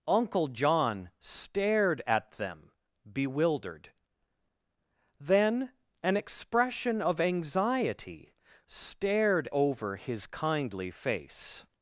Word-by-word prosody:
Uncle 200 -6 +3
John 125 - +1
stared 200 -4 +1
at 110 -1 +1
them 95 -8 -8 0.4
bewildered. 135 - -1 1.3
Then 215 - +3 0.3
an 185 +3 +3
expression 235 +1 0
of 175 -3 +1
anxiety 180 - 0 0.3
stared 200 -3 +1
over 135 -9 +1
his 115 -3 -5
kindly 130 -13 -2
face. - - -5
160 Hz, 80 wpm, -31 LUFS, 120-205 Hz, 1.3 s, Uncle